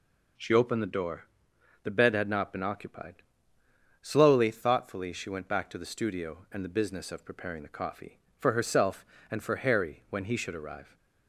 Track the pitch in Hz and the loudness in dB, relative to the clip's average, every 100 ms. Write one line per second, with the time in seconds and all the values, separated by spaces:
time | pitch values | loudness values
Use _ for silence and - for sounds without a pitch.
0 | _ _ _ _ - 113 123 117 101 98 | _ _ _ _ 2 4 4 -2 -2 -4
1 | 87 78 - _ _ _ _ _ - 104 | -4 -8 -16 _ _ _ _ _ -4 4
2 | 120 104 101 104 95 95 95 101 104 - | 4 4 0 0 -2 -4 -4 -6 -12 -14
3 | - - _ _ _ _ _ _ _ _ | -14 -16 _ _ _ _ _ _ _ _
4 | - 135 151 131 110 - 120 123 - 98 | 0 8 8 8 4 2 2 2 0 -8
5 | 92 87 104 95 92 101 87 95 82 - | -8 -8 -8 -8 -2 -4 -2 -12 -12 -4
6 | 113 92 82 80 - 104 92 95 104 92 | -4 -2 -8 -10 -12 -10 -2 -2 -2 -4
7 | - 82 - - 92 82 73 - 85 - | -10 -12 -12 -10 -10 -10 -12 -8 -8 -8
8 | - _ _ _ 139 117 110 - 98 - | -20 _ _ _ 0 2 2 2 2 0
9 | - - - 107 - 104 131 110 82 71 | -20 -20 -10 -8 -4 -2 0 0 0 -8
10 | _ 101 95 120 - 82 73 71 71 _ | _ -8 -4 -4 -4 -8 -12 -14 -16 _
11 | _ _ | _ _